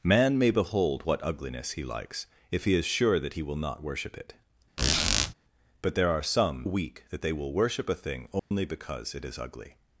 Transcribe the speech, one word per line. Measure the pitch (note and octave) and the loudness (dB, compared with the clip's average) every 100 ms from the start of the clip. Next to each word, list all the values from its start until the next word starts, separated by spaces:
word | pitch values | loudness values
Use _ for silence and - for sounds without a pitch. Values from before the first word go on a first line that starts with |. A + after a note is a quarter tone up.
Man | F2 G#2+ C3+ C3+ | 6 6 6 4
may | B2 | 4
behold | A2 F#2 G#2 E2+ C2+ | 4 0 2 0 0
what | D#2+ D2 | -2 -2
ugliness | D#2 D2 C2+ B1 - | -2 -6 -8 -8 -8
he | - | -8
likes | C2 A1+ - - - _ _ | -6 -8 -8 -12 -14 _ _
if | F2+ | -2
he | G#2 | 2
is | F2+ D#2+ | 2 2
sure | - A#2+ F2+ | 2 4 2
that | C#2+ | 0
he | - | -6
will | C#2+ D2+ | -6 -4
not | D2+ - | -4 -6
worship | D2+ C2+ - - | -8 -8 -8 -12
it; | - - _ _ _ - C2 - - G1+ - - _ _ _ _ | -18 -20 _ _ _ 2 4 6 6 6 4 -2 _ _ _ _
but | F#2+ | -2
there | F#2 F2+ | 2 2
are | D#2 | 0
some | - - F#2+ C2 | 0 2 0 0
weak | E2 F#2+ E2+ - _ | -2 -2 -2 -8 _
that | D2+ | -6
they | D#2+ | -4
will | D2+ C#2 | -4 -4
worship | D#2 A#2+ - A2 | 0 0 -2 -4
a | F2 | -4
thing | D#2 C2 A#1 | -6 -8 -6
only | G2 - G2+ | -8 -4 -4
because | F2+ D#2 - C2+ A1+ | -4 -8 -10 -10 -10
it | C#2+ | -10
is | C2 B1 | -10 -10
ugly. | B1+ B1 - _ _ _ | -12 -12 -18 _ _ _